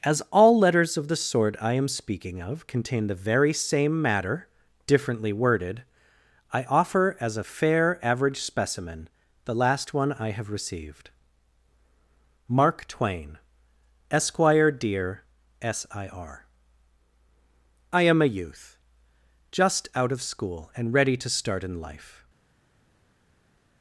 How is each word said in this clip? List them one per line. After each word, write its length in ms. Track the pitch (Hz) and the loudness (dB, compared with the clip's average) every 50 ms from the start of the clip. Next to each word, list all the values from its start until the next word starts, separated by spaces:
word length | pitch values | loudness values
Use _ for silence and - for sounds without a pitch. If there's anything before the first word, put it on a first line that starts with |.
| - | 0
As 200 | 143 156 147 - _ | 0 0 0 -2 _
all 260 | - 196 220 226 240 | 6 8 8 8 8
letters 400 | 226 196 175 170 170 170 165 - | 6 6 6 6 4 2 2 -2
of 120 | 165 147 147 | -6 -2 -2
the 60 | 165 | -4
sort 400 | 156 - - - 123 107 107 107 - | -4 -4 -2 0 2 2 0 -2 -2
I 120 | 110 113 123 | -4 -2 0
am 140 | 131 139 | 0 -2
speaking 540 | 135 - - _ - 104 87 - 95 90 92 | -2 -4 -8 _ -6 -8 -6 -6 -10 -10 -10
of 240 | 87 92 139 160 - | -8 -10 -10 -10 -10
contain 400 | - - 123 113 - 131 113 107 | -6 -4 -4 -4 -2 -4 -2 -2
the 100 | 104 101 | -2 -4
very 380 | 90 95 107 113 131 143 151 | -4 -2 0 2 4 4 2
same 480 | 160 - - - 165 143 143 147 160 160 | 2 -2 -4 -2 0 0 0 0 0 0
matter, 480 | 151 123 104 98 92 92 131 175 - _ _ _ _ _ _ _ _ | 0 0 0 0 0 -4 -6 -6 -8 _ _ _ _ _ _ _ _
differently 440 | - 143 135 - - 120 110 110 107 | 2 2 2 2 -2 -6 -4 -4 -4
worded, 520 | 101 104 123 123 117 95 87 90 101 120 - _ _ _ _ _ _ _ _ _ _ _ _ _ | -2 2 2 2 2 2 0 -6 -8 -10 -14 _ _ _ _ _ _ _ _ _ _ _ _ _
I 120 | - 123 123 | -6 -6 -2
offer 540 | - 139 156 175 - - 190 185 190 - - | 2 2 2 2 4 2 2 2 2 0 -2
as 160 | 120 113 107 | -6 -4 -4
a 80 | 110 98 | -4 -8
fair 540 | - - - 156 156 160 165 165 135 131 - | -8 -4 0 2 2 4 4 2 0 0 -2
average 360 | - 120 123 123 135 139 135 - | 0 -2 0 2 0 0 0 -4
specimen 720 | - - _ - 101 - - - 90 85 82 80 80 - _ _ _ _ _ _ _ | -10 -6 _ -4 -4 -4 -4 -10 -10 -10 -12 -12 -16 -18 _ _ _ _ _ _ _
the 100 | - 117 | -6 -2
last 380 | 117 123 127 135 135 - - | 2 2 2 2 0 -4 -4
one 220 | - 143 135 143 135 | -2 -2 0 0 -2
I 160 | - 110 110 | -4 -4 -4
have 180 | 101 113 110 104 | -4 -6 -6 -6
received: 600 | 104 98 - - 95 82 78 76 71 - - - _ _ _ _ _ _ _ _ _ _ _ _ _ _ _ _ _ _ _ _ _ _ _ _ _ _ _ - | -6 -8 -6 -8 -10 -10 -10 -12 -16 -20 -20 -20 _ _ _ _ _ _ _ _ _ _ _ _ _ _ _ _ _ _ _ _ _ _ _ _ _ _ _ 0
MARK 400 | 123 135 139 165 165 - - | 2 4 4 4 2 -2 -14
TWAIN, 520 | - - - 127 101 95 85 76 73 78 - _ _ _ _ _ _ _ _ _ _ _ _ _ _ | -18 -4 -2 -2 -2 -2 -6 -10 -14 -18 -20 _ _ _ _ _ _ _ _ _ _ _ _ _ _
Esquire 600 | - 151 - - - - 160 156 156 156 156 156 | -2 0 0 -2 0 2 4 4 6 6 4 4
DEAR 540 | 143 127 - 107 98 95 92 90 101 - _ _ _ _ _ _ _ _ | 2 0 -2 -2 -2 -2 -4 -4 -6 -10 _ _ _ _ _ _ _ _
S 240 | - 117 107 - - - | -6 -6 -6 -6 -10 -10
I 160 | - 104 98 | -10 -10 -10
R: 400 | 92 92 92 87 73 69 - _ _ _ _ _ _ _ _ _ _ _ _ _ _ _ _ _ _ _ _ _ _ _ _ _ _ _ _ _ _ | -10 -12 -14 -14 -14 -16 -20 _ _ _ _ _ _ _ _ _ _ _ _ _ _ _ _ _ _ _ _ _ _ _ _ _ _ _ _ _ _
I 100 | - 180 | 0 4
am 200 | 175 170 165 160 | 4 6 6 6
a 100 | 156 139 | 4 2
youth, 460 | 104 95 87 76 - - - - _ _ _ _ _ _ _ _ _ _ _ _ _ _ _ _ | 0 -4 -8 -8 -12 -20 -20 -20 _ _ _ _ _ _ _ _ _ _ _ _ _ _ _ _
just 380 | - - 185 190 - - - - - | 0 2 2 2 2 -2 -6 -4 -2
out 160 | 127 127 123 | -2 0 0
of 100 | 135 123 | -2 -4
school 480 | - - - - 113 92 87 82 78 - _ | -6 -12 -8 -8 -6 -6 -6 -8 -12 -12 _
and 180 | 123 117 113 117 | -6 -4 2 2
ready 220 | 139 139 135 127 | 4 4 4 0
to 120 | 123 - 123 | -2 -4 -6
start 360 | - - - 117 98 - - | -6 -4 -4 -4 -4 -4 -6
in 160 | 92 90 85 | -6 -8 -10
life. 440 | 78 76 76 73 - - - - _ _ _ _ _ _ _ _ _ _ _ _ _ _ _ _ _ _ _ _ _ _ _ _ _ _ _ _ _ _ _ _ | -10 -12 -16 -18 -20 -20 -20 -20 _ _ _ _ _ _ _ _ _ _ _ _ _ _ _ _ _ _ _ _ _ _ _ _ _ _ _ _ _ _ _ _